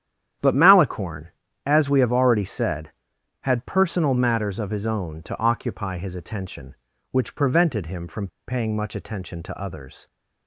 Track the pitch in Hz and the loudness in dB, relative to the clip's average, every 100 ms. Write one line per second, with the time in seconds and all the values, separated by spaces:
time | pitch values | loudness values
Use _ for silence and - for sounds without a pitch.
0 | _ _ _ _ 135 123 175 196 139 - | _ _ _ _ 2 6 8 8 4 -2
1 | 90 80 80 _ _ _ 139 151 135 139 | -6 -6 -12 _ _ _ 2 2 4 2
2 | 120 123 127 110 95 - 110 76 80 _ | 4 4 4 4 0 -2 -2 -2 -8 _
3 | _ _ _ _ 139 123 - 190 190 180 | _ _ _ _ -2 -2 0 0 2 2
4 | 151 123 123 117 104 98 98 104 110 110 | 2 2 2 2 0 -2 -2 -2 -2 -2
5 | 87 78 - - 117 117 120 - 98 90 | -4 -6 -8 -2 0 0 -4 -4 -6 -4
6 | 92 90 - 107 95 - 67 - _ _ | -6 -8 -6 -6 -6 -8 -12 -16 _ _
7 | _ 131 120 - 139 151 170 110 78 87 | _ -2 -2 -2 2 2 2 0 -4 -6
8 | 85 - 98 _ - 127 113 107 104 101 | -6 -6 -6 _ -6 -2 -2 -2 -2 -6
9 | - 104 92 87 82 - 95 80 65 - | -6 -8 -6 -8 -8 -6 -8 -8 -12 -16
10 | - _ _ _ | -20 _ _ _